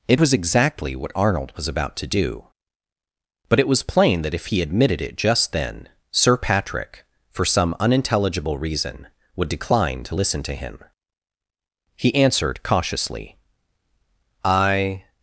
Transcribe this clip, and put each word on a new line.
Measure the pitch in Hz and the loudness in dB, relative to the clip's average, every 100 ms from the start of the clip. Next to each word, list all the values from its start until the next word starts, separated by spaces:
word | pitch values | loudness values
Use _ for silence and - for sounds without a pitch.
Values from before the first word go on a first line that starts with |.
| - | 2
It | 165 | 4
was | 156 | 4
exactly | 131 85 123 143 - 71 | 2 2 2 2 -2 -8
what | 65 71 | -6 -6
Arnold | - 104 85 67 - | 0 2 0 -4 -8
was | 78 | -6
about | 76 71 - | -4 -6 -6
to | 67 | -4
do. | 101 71 57 _ _ _ _ _ _ _ _ _ _ _ | -2 -2 -4 _ _ _ _ _ _ _ _ _ _ _
But | 117 | 2
it | 135 | 4
was | 131 | 0
plain | - 180 190 87 | 2 2 4 2
that | 78 | -2
if | 78 - | -4 -2
he | 98 | -2
admitted | 78 95 131 87 | 0 2 2 2
it | 65 62 | -4 -2
just | 104 117 - | 0 0 -2
then | 80 69 53 - _ _ | -4 -4 -8 -18 _ _
Sir | - - 123 | 2 2 2
Patrick | - 98 - 62 50 - _ _ _ | 2 -2 0 -8 -10 -16 _ _ _
(for | - | -4
some | 90 - 85 - | 0 2 0 0
unintelligible | 110 131 127 113 98 85 78 69 | 2 2 2 0 0 -2 -4 -4
reason) | 80 76 - - - _ _ | -4 -4 -6 -10 -20 _ _
would | - 80 | -6 -4
decline | 78 - 117 82 65 | -4 2 2 2 -2
to | - | -6
listen | 82 98 76 | -2 -2 -2
to | 67 | -6
him. | 67 62 - - _ _ _ _ _ _ _ _ _ _ - | -8 -10 -12 -20 _ _ _ _ _ _ _ _ _ _ 0
He | 127 139 | 0 4
answered | 135 - 71 - | 2 2 -2 -4
cautiously, | - 95 - 76 - 57 52 _ _ _ _ _ _ _ _ _ _ _ | 0 0 0 -6 -6 -8 -12 _ _ _ _ _ _ _ _ _ _ _
"I | 95 95 98 98 98 95 _ _ | 0 2 2 2 0 -4 _ _